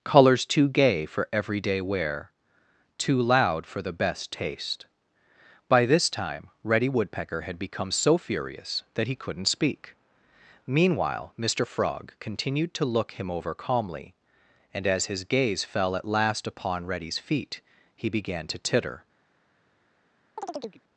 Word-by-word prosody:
"Colors 130 -4 +8
too 145 +2 +5
gay 130 - +4
for - - -3
everyday 105 -2 -1
wear! 90 -6 -3 0.6
Too 135 -3 +2
loud 120 -10 +4
for 100 - -7
the 95 -1 -5
best 85 - -2
taste!" - - -5 0.8
By 125 -1 +7
this 155 +7 +5
time - - -6 0.2
Reddy 115 +3 +3
Woodpecker 105 -9 -2
had 85 +2 -8
become 95 0 -6
so 150 - +5
furious - - -5
that 115 +2 -1
he 135 - -3
couldn't 95 - -8
speak. - - +1 0.7
Meanwhile 165 +5 +2
Mister 115 -1 +1
Frog - - -3
continued 140 - -2
to 150 - 0
look 115 -4 -1
him 95 - -7
over 85 -2 -4
calmly, - - -4 0.6
and 100 0 -4
as 95 -1 +2
his 95 -2 -5
gaze 120 -6 +2
fell 95 -2 -1
at - - -7
last 110 0 +1
upon 90 -2 -5
Reddy's 85 -3 -4
feet 155 - -4 0.3
he - - -4
began - - -4
to - - -5
titter. - - -1
110 Hz, 135 wpm, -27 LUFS, 95-130 Hz, 0.8 s, Colors